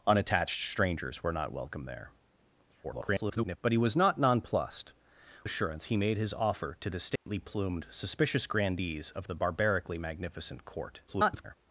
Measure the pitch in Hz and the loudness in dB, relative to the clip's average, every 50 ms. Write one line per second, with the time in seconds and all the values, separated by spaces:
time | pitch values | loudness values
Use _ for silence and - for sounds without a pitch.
0 | _ 101 107 101 95 - 95 90 85 - - - - - - - 98 90 85 80 | _ 6 6 6 6 4 2 2 2 0 0 -2 -2 0 2 2 2 2 2 0
1 | 76 65 64 - - 85 82 80 76 55 55 67 62 71 - 80 67 64 62 58 | -2 -6 -6 -2 -2 -2 0 0 -4 -4 -4 -6 -8 -6 -8 -8 -8 -8 -8 -10
2 | 52 - - _ _ _ _ _ _ _ _ _ _ _ _ _ - 73 - - | -12 -14 -18 _ _ _ _ _ _ _ _ _ _ _ _ _ -10 -8 -8 -6
3 | - - 101 - 113 104 - 107 117 92 87 _ - 117 117 113 120 117 107 160 | -2 0 0 0 0 0 0 0 -2 -2 -4 _ 2 4 4 6 4 4 4 4
4 | 185 196 - 143 143 127 123 117 - - - 90 67 - - - - - - _ | 4 4 4 4 4 4 4 4 2 2 0 0 0 0 -6 -10 -10 -10 -14 _
5 | _ _ _ - - - - - - - - - 107 82 78 78 - - 113 101 | _ _ _ -20 -20 -20 -20 -12 -8 -6 -2 -2 -2 -2 -2 -6 -2 0 0 2
6 | 98 107 110 101 107 101 - - 113 107 98 - 82 71 - _ - 104 87 90 | 2 2 2 0 0 -2 0 0 0 0 0 0 -4 -8 -6 _ -6 -4 -2 -2
7 | - - - - _ - 104 98 - - - 107 98 92 90 85 80 - - - | 0 0 -2 -4 _ -6 -6 -6 -6 -6 -4 -2 -2 -2 -2 -4 -6 -4 -6 -4
8 | - 98 - - 156 143 - 131 - - - 110 101 95 92 90 92 85 80 76 | -2 -2 2 2 2 2 2 0 0 0 0 2 2 2 0 0 -2 -4 -4 -4
9 | - - - - 90 - 90 82 92 90 85 - 107 107 101 92 - - 87 85 | -6 -6 -8 -8 -8 -6 -2 0 0 0 2 2 2 2 2 0 0 -4 -6 -4
10 | 82 82 80 87 90 87 - 80 - - 71 - - - - - - - - - | -4 -6 -6 -6 -6 -8 -6 -6 -8 -8 -8 -10 -14 -10 -8 -8 -8 -8 -12 -18
11 | _ - - 98 143 - - - - - - _ _ _ | _ -6 0 2 2 2 0 -4 -12 -16 -20 _ _ _